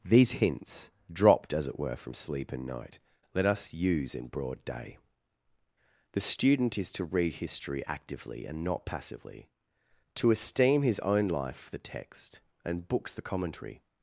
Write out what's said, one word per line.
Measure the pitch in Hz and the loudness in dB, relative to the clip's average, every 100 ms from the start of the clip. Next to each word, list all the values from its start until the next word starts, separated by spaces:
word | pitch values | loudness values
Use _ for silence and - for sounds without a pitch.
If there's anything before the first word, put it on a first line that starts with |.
These | 90 117 123 | 8 8 8
hints, | - 95 60 - - - _ - | 4 0 0 -6 -6 -6 _ -12
dropped | 82 104 - - | 6 8 8 2
as | 76 69 | -2 -2
it | - | -4
were | 69 | -6
from | 62 - | -6 -8
sleep | 60 - 71 67 | -8 -6 -6 -4
and | 64 | -8
night, | 64 60 50 - _ _ _ | -6 -8 -10 -20 _ _ _
let | 92 | 0
us | 95 101 - | 2 2 -4
use | 82 92 82 65 | 0 0 2 -2
in | 64 62 | -6 -6
broad | 71 65 65 | -6 -6 -6
day. | - 60 55 - _ _ _ _ _ _ _ _ _ _ _ | -8 -10 -10 -18 _ _ _ _ _ _ _ _ _ _ _
The | 101 | -2
student | - - 131 139 123 104 | -2 4 4 4 2 0
is | 90 | -4
to | - | -4
read | 85 90 85 | -2 2 0
history | 76 85 - - 69 | -2 -6 -6 -4 -6
actively | - 71 - 69 - 58 | -6 -8 -8 -12 -10 -10
and | 53 78 | -8 -6
not | 85 87 | -4 -4
passively; | - 78 - 55 50 52 - _ _ _ _ _ _ | -4 -8 -8 -10 -14 -16 -20 _ _ _ _ _ _
to | - 120 | 2 4
esteem | 110 - - 127 143 | 4 2 4 4 6
his | 139 101 | 2 0
own | 95 104 101 | 0 2 2
life | 76 65 - - | 0 -4 -10 -14
the | - | -10
text, | - - - - - - _ _ | -8 -10 -12 -16 -16 -18 _ _
and | - 87 87 | -6 -6 -2
books | 123 - | -4 -4
the | - | -10
commentary. | - 92 87 76 53 53 _ _ | -6 -4 -4 -6 -14 -14 _ _